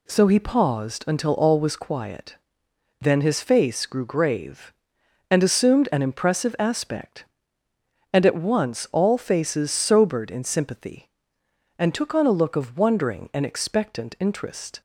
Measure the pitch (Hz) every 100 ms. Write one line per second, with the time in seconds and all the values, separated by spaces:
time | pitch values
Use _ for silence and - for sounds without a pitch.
0 | - - 202 208 208 247 165 110 107 -
1 | - 151 156 - 156 151 151 - - 143
2 | 104 90 - - _ _ _ _ _ _
3 | 147 143 151 147 - 254 135 - - 131
4 | 117 139 160 110 69 - - _ _ _
5 | _ _ _ 185 185 - 247 269 277 143
6 | 135 - 180 185 240 - 214 240 - 113
7 | - - - _ _ _ _ _ _ _
8 | _ 190 180 - 180 147 127 113 - 151
9 | 196 240 - 180 156 151 147 - - 214
10 | 208 127 110 113 127 165 135 120 - -
11 | _ _ _ _ _ _ _ - 175 -
12 | 294 311 285 185 160 151 127 127 220 220
13 | 131 92 92 143 139 - - 214 208 -
14 | 117 - 196 202 - - - -